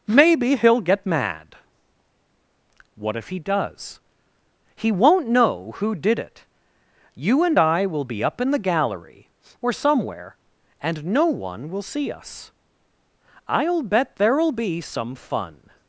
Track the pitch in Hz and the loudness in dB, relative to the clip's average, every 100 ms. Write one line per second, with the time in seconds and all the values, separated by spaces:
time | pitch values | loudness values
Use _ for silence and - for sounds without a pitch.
0 | - 233 330 320 240 269 233 240 175 196 | 4 6 6 4 2 4 4 4 2 0
1 | 190 160 104 78 78 - _ _ _ _ | 2 0 0 -6 -14 -20 _ _ _ _
2 | _ _ _ _ _ _ _ _ _ - | _ _ _ _ _ _ _ _ _ -8
3 | 107 110 - 92 156 202 104 - - - | -6 -6 -6 -8 -2 -2 -2 -8 -18 -18
4 | _ _ _ _ _ _ _ - 220 185 | _ _ _ _ _ _ _ -4 -2 4
5 | 254 370 240 247 214 90 98 - 214 185 | 4 4 2 2 2 0 -10 -6 -4 -2
6 | 170 220 87 - _ _ _ _ _ _ | 0 -2 -4 -14 _ _ _ _ _ _
7 | _ - 156 269 349 254 160 170 196 156 | _ -4 2 2 4 4 2 2 0 -2
8 | 127 107 127 - 254 285 190 170 127 92 | -4 -2 -2 -2 -2 -2 0 0 0 -4
9 | 80 64 _ _ _ _ 240 - 294 294 | -12 -20 _ _ _ _ -6 0 2 2
10 | 113 87 90 _ _ _ _ _ 151 156 | -2 -8 -14 _ _ _ _ _ -6 -4
11 | 151 240 339 170 95 92 151 190 202 285 | -2 0 0 0 -6 -8 -8 -10 -8 -6
12 | 262 80 - - - _ _ _ _ _ | -6 -8 -14 -18 -20 _ _ _ _ _
13 | _ _ _ - - 143 320 349 226 214 | _ _ _ -20 -4 -2 0 -2 0 0
14 | 269 - 208 285 330 226 226 165 151 135 | -2 0 0 2 0 -2 -4 -4 -6 -6
15 | 113 135 - 123 87 73 _ _ | -6 -10 -6 -6 -6 -12 _ _